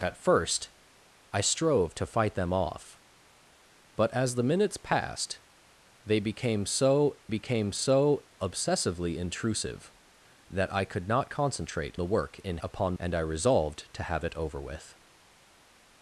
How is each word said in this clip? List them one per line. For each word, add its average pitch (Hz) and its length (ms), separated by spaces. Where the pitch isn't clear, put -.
At 92 160
first - 540
I 101 100
strove 120 540
to 95 120
fight 107 260
them 90 180
off, - 480
but 110 180
as 127 200
the 120 160
minutes 196 280
passed - 640
they 107 160
became 107 460
so 139 600
became 107 460
so 139 540
obsessively 90 760
intrusive 87 760
that 92 220
I 98 100
could 92 240
not 120 220
concentrate 85 680
the 87 80
work 92 340
in 87 220
upon, 92 360
and 87 160
I 82 60
resolved 80 760
to - 80
have 80 220
it 82 100
over 76 260
with. - 360